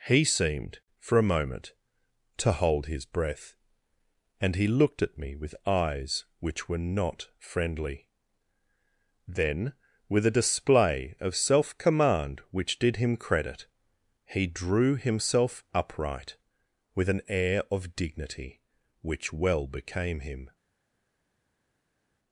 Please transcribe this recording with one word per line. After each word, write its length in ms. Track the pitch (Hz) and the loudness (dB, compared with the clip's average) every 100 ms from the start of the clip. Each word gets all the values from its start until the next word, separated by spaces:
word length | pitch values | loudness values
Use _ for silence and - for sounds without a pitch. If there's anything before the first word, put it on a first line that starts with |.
| - | 4
He 160 | 131 | 4
seemed, 560 | 156 - 82 73 50 - _ _ | 4 2 0 -2 -8 -14 _ _
for 220 | - 117 | 2 4
a 140 | 107 | 4
moment, 400 | 82 69 62 - _ _ _ _ _ _ - | 2 0 -6 -12 _ _ _ _ _ _ -2
to 140 | 117 | 0
hold 360 | 82 85 76 71 | 2 2 2 -2
his 180 | 73 | -8
breath, 500 | - 90 78 73 - _ _ _ _ _ _ _ _ _ | -4 -4 -4 -6 -14 _ _ _ _ _ _ _ _ _
and 160 | 95 | -2
he 120 | 87 104 | 2 2
looked 360 | 123 151 - | 4 2 2
at 120 | - | -4
me 200 | - 71 | -4 -10
with 180 | 71 76 - - | -8 -10 -6 0
eyes 580 | 95 82 69 67 - - _ | 2 2 -2 -6 -8 -10 _
which 280 | 82 - - | -6 -6 -6
were 120 | 85 | -4
not 500 | 85 98 87 - - _ | -2 0 -2 -4 -20 _
friendly. 720 | - 90 85 78 73 69 _ _ _ _ _ _ _ _ _ _ _ _ - | -6 -2 -2 -2 -6 -8 _ _ _ _ _ _ _ _ _ _ _ _ -8
Then, 460 | 90 78 76 123 _ _ _ _ | 0 0 0 -4 _ _ _ _
with 180 | 104 110 | 2 4
a 60 | |
display 840 | 117 - - - 131 92 67 65 - | 2 0 0 6 6 6 0 -8 -6
of 160 | 95 - | -6 -4
self 420 | - 139 147 - | 2 2 2 0
command 640 | 170 156 147 90 71 67 - | 0 4 4 2 -2 -8 -6
which 300 | 92 - - | -4 -4 0
did 160 | 120 107 | 0 2
him 220 | 120 117 | -2 -2
credit, 500 | - 82 64 - - _ _ _ _ _ | 0 0 0 -10 -20 _ _ _ _ _
he 240 | _ 98 92 | _ -2 -2
drew 480 | 85 90 104 131 139 | -2 2 4 4 2
himself 720 | 127 110 - 123 123 - _ | 0 0 2 2 2 -2 _
upright, 640 | 90 - - 76 65 - - _ _ _ _ _ - | -2 -2 -4 -4 -6 -12 -20 _ _ _ _ _ 0
with 140 | 92 | 2
an 100 | 95 - | 0 0
air 360 | 98 92 98 - | 0 2 0 0
of 240 | 98 90 | -4 -4
dignity 680 | - 82 80 71 - 64 - _ _ _ _ | -6 -6 -4 -10 -10 -14 -16 _ _ _ _
which 320 | 82 76 - | -8 -6 -6
well 340 | 78 92 80 67 | 0 2 2 -2
became 540 | 71 - 92 90 78 | -8 -8 -4 -4 -4
him. 280 | 71 65 65 _ _ _ _ _ _ _ _ _ _ _ _ _ _ _ _ _ _ | -6 -10 -14 _ _ _ _ _ _ _ _ _ _ _ _ _ _ _ _ _ _